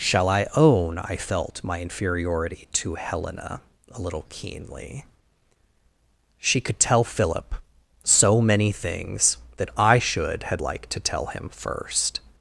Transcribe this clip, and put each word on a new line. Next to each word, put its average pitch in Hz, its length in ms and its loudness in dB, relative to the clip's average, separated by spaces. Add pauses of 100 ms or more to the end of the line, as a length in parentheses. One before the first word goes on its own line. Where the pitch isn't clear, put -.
Shall 92 280 2
I 98 260 2
own 95 420 6
I - 180 -6
felt - 480 -6
my 90 160 -4
inferiority 87 920 -4
to - 220 -2
Helena - 640 -8 (320)
a - 80 -10
little 85 280 -6
keenly? - 760 -12 (1300)
She - 240 -2
could - 180 -4
tell 120 240 4
Philip - 500 -2 (480)
so 110 380 6
many 104 320 4
things 90 640 -2 (220)
that - 180 -2
I 110 220 8
should - 460 -2
had - 180 -2
liked 73 320 -6
to - 80 -4
tell - 260 -4
him - 260 -10
first. - 680 -6 (220)